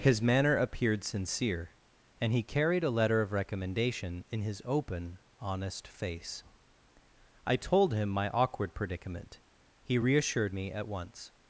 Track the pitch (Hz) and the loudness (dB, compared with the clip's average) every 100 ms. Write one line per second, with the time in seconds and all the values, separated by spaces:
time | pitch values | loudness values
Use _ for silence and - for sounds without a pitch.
0 | 139 113 117 127 147 120 123 - 117 107 | 6 6 4 4 4 4 2 2 2 2
1 | - 101 92 - 120 85 82 - _ _ | -2 -4 -4 -2 -2 -2 -6 -14 _ _
2 | _ _ 113 120 107 147 156 180 160 117 | _ _ 0 0 0 0 2 2 2 2
3 | 110 110 101 101 98 95 92 92 123 - | 4 4 2 0 -2 -4 -2 0 0 -2
4 | 92 87 - 110 104 98 123 147 - 87 | -6 -8 -6 -4 -4 -6 -2 -4 -2 -6
5 | 87 90 _ _ 101 95 95 - - - | -6 -12 _ _ -6 -4 -4 -8 -16 -8
6 | 98 82 - - - - _ _ _ - | -8 -6 -10 -14 -16 -20 _ _ _ -20
7 | _ - - - - 127 - 190 196 107 | _ -20 -20 -10 -2 -2 2 2 4 2
8 | 104 98 101 113 127 - 95 - 95 87 | 0 0 0 0 0 0 -4 -4 -6 -6
9 | 95 87 - - _ _ _ _ - 123 | -8 -10 -12 -20 _ _ _ _ -2 2
10 | 120 143 - 127 104 98 95 104 107 101 | 4 2 2 0 0 -2 -6 -6 -6 -6
11 | 85 - - _ | -6 -12 -20 _